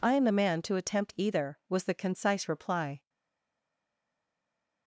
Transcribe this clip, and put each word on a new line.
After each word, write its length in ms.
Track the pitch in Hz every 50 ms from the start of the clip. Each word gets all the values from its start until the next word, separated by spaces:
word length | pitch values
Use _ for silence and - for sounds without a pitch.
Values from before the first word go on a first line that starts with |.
| -
"I 100 | 233 262
am 100 | 277 262
the 80 | 226
man 300 | 202 202 202 190 165 165 -
to 120 | - 196
attempt 380 | 185 180 - - 202 202 - -
either," 420 | - 190 214 202 165 143 139 147 _ _ _
was 140 | 185 190 -
the 100 | - 175
concise 560 | - - 185 185 - - 208 202 190 - -
reply. 540 | 156 - - - 180 175 160 139 143 139 _ _ _ _ _ _ _ _ _ _ _ _ _ _ _ _ _ _ _ _ _ _ _ _ _ _ _ _ _ _ _ _ _ _ _ _ _ _